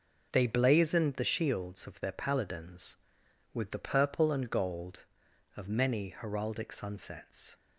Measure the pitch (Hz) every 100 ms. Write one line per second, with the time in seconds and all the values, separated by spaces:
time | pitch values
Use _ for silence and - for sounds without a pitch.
0 | _ _ _ 135 123 123 127 156 165 170
1 | 156 131 123 - 160 101 90 92 - -
2 | 98 - - 139 95 85 85 90 - -
3 | _ _ _ _ _ - 104 101 - 139
4 | 143 - 156 143 123 113 92 85 90 -
5 | - _ _ _ _ - 95 110 131 113
6 | 98 - 113 104 107 110 110 - 104 104
7 | - 80 - - - - _